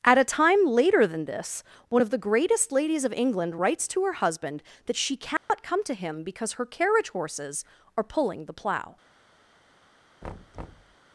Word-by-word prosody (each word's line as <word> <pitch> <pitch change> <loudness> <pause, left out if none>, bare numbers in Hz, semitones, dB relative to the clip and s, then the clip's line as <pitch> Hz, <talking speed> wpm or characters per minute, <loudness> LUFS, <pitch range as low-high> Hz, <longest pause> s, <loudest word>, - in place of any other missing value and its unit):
At 245 +1 +9
a 270 - +8
time 335 +9 +5
later 265 - +5
than 160 -4 -5
this, - - -7 0.3
one 245 +1 +4
of 245 -3 +3
the 260 - 0
greatest 245 - +2
ladies 300 +2 +1
of 255 - 0
England 180 -9 -2
writes 195 - +1
to 380 0 -1
her 380 - 0
husband 160 - -3 0.2
that 240 - -3
she 275 - +1
cannot 320 - -3
come 370 +4 -2
to 280 - -4
him 160 -5 -8
because 210 +3 -5
her 245 - -5
carriage 400 - +1
horses 145 -5 -6 0.3
are 225 - +1
pulling 220 - -3
the - - -14
plough. - - -4
245 Hz, 165 wpm, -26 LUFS, -, 0.3 s, At